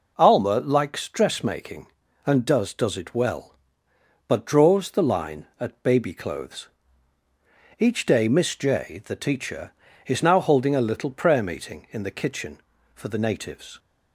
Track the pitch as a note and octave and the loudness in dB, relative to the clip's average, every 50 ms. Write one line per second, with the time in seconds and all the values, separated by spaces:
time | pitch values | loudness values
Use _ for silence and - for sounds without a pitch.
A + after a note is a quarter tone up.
0 | _ _ _ - D#3+ G3+ A#3 B2 G2 G2 G2+ B2 - C#3+ C#3 C#3+ D3 C#3+ - - | _ _ _ 6 6 6 6 6 4 2 0 0 0 2 0 0 0 0 -6 -12
1 | - - - - A3 D#3+ - - - A2 E2+ D2 - - - D2+ - _ _ _ | -12 -10 0 0 0 0 0 -4 -4 -6 -6 -6 -10 -14 -16 -16 -16 _ _ _
2 | _ _ _ _ _ C#3+ C#3+ C3 A2+ - D3+ A#2+ G2+ - - - B2+ G#2 - G2 | _ _ _ _ _ 2 2 2 2 2 0 0 0 -4 -4 -4 -4 -4 -4 -8
3 | F2 - - A#2 B2 A2+ E2+ C#2+ - _ _ _ _ _ _ _ _ _ _ _ | -12 -6 -4 -2 -2 -2 -4 -6 -12 _ _ _ _ _ _ _ _ _ _ _
4 | _ _ _ _ _ _ C3 G#2+ - - D3 D3 D3 E3 G3 G3 F3+ - _ - | _ _ _ _ _ _ 0 0 0 2 4 6 6 6 6 2 -2 -2 _ 0
5 | F3 B2+ G2+ F2 D#2+ D#2 D#2 D2+ - _ _ _ B2 - _ _ _ B2+ B2+ B2+ | 0 0 0 -2 -4 -8 -12 -14 -16 _ _ _ -10 -10 _ _ _ 2 2 2
6 | - F#2 D#2+ - - F#2 D2 C#2 C2 B1+ - - - _ _ _ _ _ _ _ | 0 -2 -12 -8 -8 -8 -8 -8 -10 -12 -14 -18 -18 _ _ _ _ _ _ _
7 | _ _ _ _ _ _ _ _ _ _ _ _ _ _ _ _ A3 B3 A#3+ - | _ _ _ _ _ _ _ _ _ _ _ _ _ _ _ _ 0 2 2 0
8 | - - D3+ A#2 A2 A2 C3 F3 E3 - - _ - C#3 B2+ D#2+ C2 - D#2 G2 | 0 2 2 4 4 4 2 2 2 0 -4 _ -2 0 0 0 -4 -8 -14 -16
9 | - - G#2 - - C#3 C#3+ B2+ - - - D2 E2 - _ _ _ _ _ _ | -10 -10 -10 -6 -4 -4 -4 -4 -6 -12 -12 -12 -14 -16 _ _ _ _ _ _
10 | _ - C3 - D#3+ E3 F3+ F#3+ - - D3 C3 B2 C#3+ C#3+ C3+ A#2+ G#2+ A2 - | _ -4 -4 0 2 4 2 2 4 4 2 2 2 0 0 0 0 -2 -2 -4
11 | - G#2+ - - - F3 D3+ B2+ G#2 F2+ D#2+ C#2 - - E2+ D#2 - _ - A2+ | -6 -10 -8 -2 2 2 2 2 0 -4 -8 -10 -12 -14 -16 -18 -18 _ -10 -8
12 | G2 F#2+ - - - C#3+ - - - E2+ - - _ _ _ _ _ _ _ - | -8 -8 -8 -6 -6 -6 -6 -8 -12 -12 -14 -18 _ _ _ _ _ _ _ -14
13 | - A2 A2 G#2+ A2 A2+ G#2 - - - C#2 _ - - - - _ _ _ _ | -10 -8 -4 -2 -2 -2 -4 -4 -8 -14 -14 _ -18 -20 -20 -20 _ _ _ _
14 | _ _ | _ _